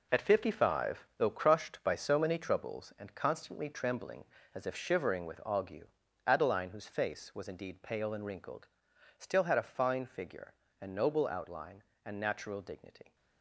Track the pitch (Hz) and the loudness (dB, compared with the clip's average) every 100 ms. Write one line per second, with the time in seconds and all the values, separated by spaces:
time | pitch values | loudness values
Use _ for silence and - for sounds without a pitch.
0 | _ 127 - 208 113 - 101 73 55 71 | _ 0 6 6 4 4 4 4 0 -4
1 | - _ 110 - 156 160 - - 95 87 | -12 _ 2 6 6 6 4 -4 -2 0
2 | - 147 156 165 - 98 60 57 - - | 2 4 4 0 2 0 0 -10 -14 -16
3 | 104 - 139 160 - - 151 - 123 123 | -14 -2 -2 -2 -6 -8 -8 -2 -2 -2
4 | - 58 - - - 98 92 - - 175 | -6 -12 -16 -20 -14 -8 -6 -6 0 2
5 | 135 90 85 78 - 101 92 73 - _ | 2 0 -4 -8 0 0 0 -12 -16 _
6 | _ _ - 139 143 95 92 90 - - | _ _ 2 4 4 2 -2 -8 -6 -2
7 | 110 73 - 98 98 90 95 87 - 110 | -2 -4 -12 -10 -8 -8 -10 -10 -6 -4
8 | 107 107 104 92 - - - _ _ _ | -2 -4 -6 -8 -10 -14 -16 _ _ _
9 | - _ - 190 170 127 - - 127 131 | -20 _ 0 2 4 2 2 0 0 0
10 | 127 - 90 78 - _ _ _ 98 95 | -4 -8 -10 -12 -16 _ _ _ -8 0
11 | 135 151 143 90 82 82 80 98 _ _ | 2 2 0 -2 -6 -10 -12 -16 _ _
12 | 113 101 107 104 - 101 95 85 - - | -10 -4 -2 -2 -6 -8 -8 -14 -14 -20
13 | - _ _ _ | -20 _ _ _